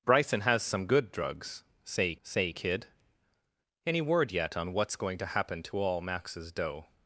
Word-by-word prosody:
Bryson 130 -3 +6
has 120 -1 +5
some 95 -3 -1
good 130 -6 +4
drugs. - - -5 0.2
Say 85 -3 +1
say, 85 -3 0
kid - - -2 1.0
any 165 0 +3
word 165 +2 +3
yet 85 0 -1
on 90 +2 -3
what's 105 +2 +1
going 95 -1 -3
to - - -5
happen 80 - -2
to 100 - -5
all 90 -3 +1
Max's 90 -2 -6
dough?" - - -4
95 Hz, 170 wpm, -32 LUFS, 85-125 Hz, 1.0 s, Bryson